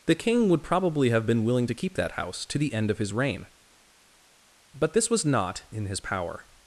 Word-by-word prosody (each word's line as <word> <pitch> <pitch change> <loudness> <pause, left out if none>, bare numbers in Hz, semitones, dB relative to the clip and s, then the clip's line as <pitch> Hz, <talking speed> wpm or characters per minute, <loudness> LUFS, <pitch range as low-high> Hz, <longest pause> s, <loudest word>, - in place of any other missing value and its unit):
The 165 - +6
King 230 +3 +3
would 165 -4 +4
probably 170 -8 +2
have 115 -1 +2
been 115 -1 +3
willing 120 +1 +2
to 120 0 -3
keep 185 0 -5
that - - -2
House - - -6
to 145 - -3
the 150 -3 -1
end 110 -1 -1
of 105 - -1
his 100 -2 -3
reign. 130 +4 -2 1.3
But 155 +3 -1
this 225 +1 +4
was 225 -8 +2
not 105 -10 0
in 110 -3 -6
his 95 -2 -4
power. - - -6
135 Hz, 215 wpm, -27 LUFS, 110-170 Hz, 1.3 s, The